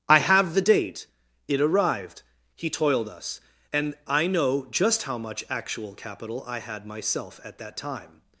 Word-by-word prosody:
"I 155 0 +11
have 190 +2 +5
the 195 - +4
date 210 +3 +3 0.4
it 140 0 +1
arrived," 150 - +1 0.3
he 165 - -3
toiled 140 -8 +1
us, - - -8 0.3
"and 145 0 0
I 145 +4 +3
know 140 -7 +1
just 220 - +3
how - - -4
much 110 -2 -6
actual 105 -3 -5
capital 115 +4 -9
I 120 -1 -4
had 110 -2 -9
myself 105 0 -4
at - - -13
that - - -12
time. - - -8
140 Hz, 165 wpm, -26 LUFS, 110-165 Hz, 0.4 s, I